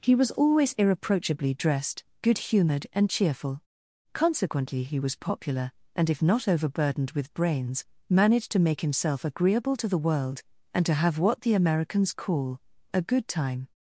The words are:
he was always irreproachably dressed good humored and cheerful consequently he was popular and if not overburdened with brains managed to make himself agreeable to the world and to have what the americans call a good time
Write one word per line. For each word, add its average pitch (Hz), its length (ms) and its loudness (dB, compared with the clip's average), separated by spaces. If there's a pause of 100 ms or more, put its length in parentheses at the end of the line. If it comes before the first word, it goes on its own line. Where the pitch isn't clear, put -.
he 247 140 4
was 247 160 2
always 302 420 2
irreproachably 180 800 0
dressed 139 480 -2 (180)
good 233 160 2
humored 160 560 2
and 202 180 0
cheerful 143 520 -2 (520)
consequently 147 680 -2
he 139 160 -4
was 135 160 -2
popular 127 580 -6 (220)
and 160 140 0
if 160 140 0
not 208 260 2
overburdened 143 640 0
with 143 240 -6
brains 139 500 -2 (240)
managed 214 440 2
to 202 60 4
make 160 220 2
himself 147 420 -2
agreeable 208 540 0
to 226 100 -6
the 180 100 -2
world 143 460 -2 (300)
and 180 120 0
to 160 100 2
have 156 240 0
what 190 240 0
the 226 100 2
americans 175 600 0
call 135 460 -4 (340)
a 190 80 0
good 247 280 -2
time 131 400 -4 (180)